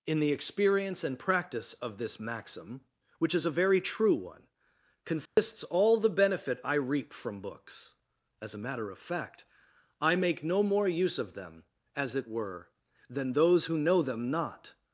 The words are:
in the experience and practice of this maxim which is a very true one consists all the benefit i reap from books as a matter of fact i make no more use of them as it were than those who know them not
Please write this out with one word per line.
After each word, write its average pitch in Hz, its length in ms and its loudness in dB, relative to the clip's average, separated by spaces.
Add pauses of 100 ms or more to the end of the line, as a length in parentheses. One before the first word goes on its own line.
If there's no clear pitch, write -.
in 156 120 2
the 151 120 4
experience 196 720 0
and 135 160 -4
practice 170 540 -2
of 113 240 -8
this 110 220 -6
maxim 110 640 -8 (380)
which 165 160 0
is 156 100 0
a 165 60 2
very 185 280 4
true 196 360 2
one 90 280 -10 (640)
consists - 600 0
all 214 320 4
the 214 120 2
benefit 185 540 0
i 143 120 -2
reap 139 380 -2
from 101 280 -8
books - 520 -14 (480)
as 107 120 -10
a 107 80 -8
matter 117 280 -6
of 95 80 -14
fact - 480 -8 (560)
i 160 140 4
make 180 280 0
no 180 200 2
more 202 240 2
use 175 320 0
of 95 160 -6
them 82 280 -12 (320)
as 131 200 -4
it 131 120 -2
were 101 420 -6 (400)
than 131 240 -4
those 165 320 6
who 160 140 -2
know 165 240 4
them 120 280 -2
not 147 440 -4 (200)